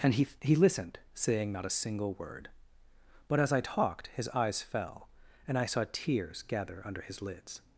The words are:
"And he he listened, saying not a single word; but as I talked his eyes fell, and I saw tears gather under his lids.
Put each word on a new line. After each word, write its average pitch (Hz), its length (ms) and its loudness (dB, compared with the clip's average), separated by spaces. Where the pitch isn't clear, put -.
"And 131 120 6
he 135 120 4
he 143 140 6
listened, 160 440 2
saying 107 380 0
not 92 140 -4
a 95 40 -2
single 104 440 -2
word; - 360 -10
but 147 120 4
as 143 140 4
I 131 80 6
talked 113 500 0
his 120 200 -4
eyes 113 340 0
fell, - 460 -6
and 131 120 0
I 123 60 2
saw 113 260 0
tears 104 520 -2
gather 98 420 -6
under 98 160 -6
his - 200 -12
lids. 95 400 -10